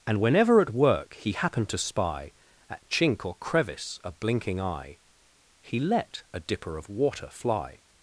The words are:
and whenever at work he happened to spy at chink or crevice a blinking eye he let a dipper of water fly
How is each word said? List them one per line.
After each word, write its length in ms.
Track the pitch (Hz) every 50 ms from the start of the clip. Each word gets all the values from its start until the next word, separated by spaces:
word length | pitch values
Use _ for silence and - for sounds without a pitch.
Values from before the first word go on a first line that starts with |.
| _
and 120 | - 110 98
whenever 400 | 107 117 139 196 233 226 240 220
at 140 | 180 123 107
work 400 | 123 143 135 104 71 69 - -
he 200 | - - 107
happened 360 | 98 - - 170 - 120 107 -
to 80 | -
spy 540 | 82 - - - 110 95 85 76 69 69 76 _ _ _ _ _ _ _ _
at 180 | - - _ _
chink 360 | - - 165 156 110 - -
or 100 | 92 -
crevice 640 | _ - - - 165 143 90 69 - - - - - -
a 80 | 90 -
blinking 480 | _ - 107 120 117 - 107 92 92
eye 380 | 95 92 82 71 67 69 71 _ _ _ _ _ _ _ _ _ _ _ _ _
he 220 | _ - - -
let 420 | 139 180 233 220 - _ - - - _
a 80 | - 92
dipper 380 | - - 104 - - 90 80
of 120 | 78 - -
water 380 | 101 107 139 143 - - -
fly 540 | 71 - - - 120 110 101 69 64 - - _ _ _ _